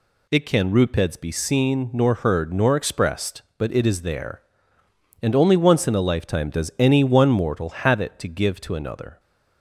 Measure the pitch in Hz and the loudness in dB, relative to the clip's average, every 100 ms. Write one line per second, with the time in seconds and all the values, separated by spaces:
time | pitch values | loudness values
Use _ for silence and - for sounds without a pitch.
0 | _ _ _ 151 - 120 92 107 123 - | _ _ _ -4 0 0 2 2 2 2
1 | 90 - 82 - - 139 131 135 127 120 | -2 -4 -10 -8 -4 -2 0 -2 -4 -2
2 | 120 117 117 90 80 92 113 143 - - | 0 0 0 0 -2 0 0 0 -4 -2
3 | 87 - - - _ _ 113 123 117 92 | -2 -2 -12 -14 _ _ -2 0 0 -2
4 | 87 69 - - _ _ _ _ _ _ | -6 -8 -10 -14 _ _ _ _ _ _
5 | _ _ 113 131 175 185 170 165 - 101 | _ _ 0 2 4 4 4 4 2 0
6 | 92 85 - 85 76 82 80 - 127 143 | 0 -2 -4 -4 -2 -4 -6 0 4 4
7 | 135 131 135 113 82 73 82 - 135 113 | 4 4 4 2 0 -6 -10 -2 -2 0
8 | 87 _ 92 82 101 90 - 82 69 52 | -4 _ -12 -2 -2 -2 -8 -8 -8 -12
9 | - - _ _ _ _ | -16 -18 _ _ _ _